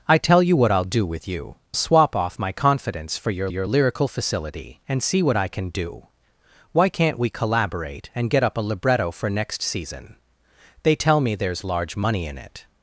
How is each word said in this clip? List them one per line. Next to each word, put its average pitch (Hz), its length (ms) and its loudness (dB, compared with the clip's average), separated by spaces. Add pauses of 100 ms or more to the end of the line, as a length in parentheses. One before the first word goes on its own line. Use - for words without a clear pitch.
I 160 100 6
tell 175 240 6
you 180 140 4
what 120 160 4
I'll 95 120 2
do 98 220 0
with 82 220 -6
you: 87 280 -8 (180)
Swap 160 420 4
off 90 240 -2
my 95 120 -2
confidence 92 640 -2
for - 140 -4
your 95 200 -2
your 92 200 -2
lyrical 131 420 2
facility, - 800 -6
and 131 140 -2
see 185 200 0
what 139 140 2
I 95 120 0
can 92 220 -6
do. 85 380 -8 (640)
Why 180 160 4
can't 160 300 0
we 120 120 0
collaborate 92 840 -4
and 120 160 -2
get 131 120 2
up 113 140 0
a 117 40 -2
libretto 107 500 0
for 104 200 -4
next 104 320 -4
season? 69 540 -8 (680)
They 156 140 4
tell 151 240 4
me 120 140 0
there's 90 300 -4
large 87 320 -4
money 101 300 -2
in 71 100 -10
it." - 300 -18 (160)